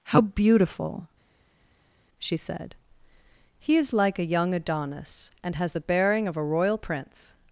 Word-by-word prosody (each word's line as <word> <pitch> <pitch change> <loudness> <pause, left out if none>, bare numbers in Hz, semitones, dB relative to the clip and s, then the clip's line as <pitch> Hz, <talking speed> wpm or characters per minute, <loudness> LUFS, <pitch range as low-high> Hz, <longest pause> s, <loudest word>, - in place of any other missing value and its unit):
"How - - +7
beautiful!" 205 -3 +2 1.1
she - - -2
said. - - -8 0.8
"He 310 +1 +3
is 290 -6 +1
like 200 -3 +2
a 175 - 0
young 170 +1 +1
Adonis, 155 -4 -5
and 175 -1 -5
has 175 0 -2
the 165 - -4
bearing 195 +6 +2
of 175 - -5
a 155 - -3
royal 170 +8 +1
prince! 160 -10 -8
180 Hz, 145 wpm, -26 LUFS, 165-205 Hz, 1.1 s, How